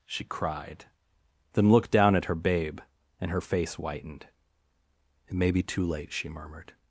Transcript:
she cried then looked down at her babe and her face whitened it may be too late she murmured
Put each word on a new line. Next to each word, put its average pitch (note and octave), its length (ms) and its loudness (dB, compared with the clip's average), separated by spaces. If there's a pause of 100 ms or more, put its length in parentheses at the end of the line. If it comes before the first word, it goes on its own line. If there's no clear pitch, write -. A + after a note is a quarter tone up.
she - 180 -10
cried D#2 600 -6 (680)
then G#2 180 6
looked A2+ 200 6
down G2+ 240 6
at F2 100 0
her F2 100 -2
babe E2 440 -2 (400)
and E2+ 120 -4
her F#2 100 -2
face F2 340 -4
whitened D#2 520 -10 (1000)
it F#2 80 -8
may F2+ 160 4
be F#2 120 2
too F#2+ 220 -4
late D#2 260 -6
she - 180 -8
murmured D#2 440 -14 (160)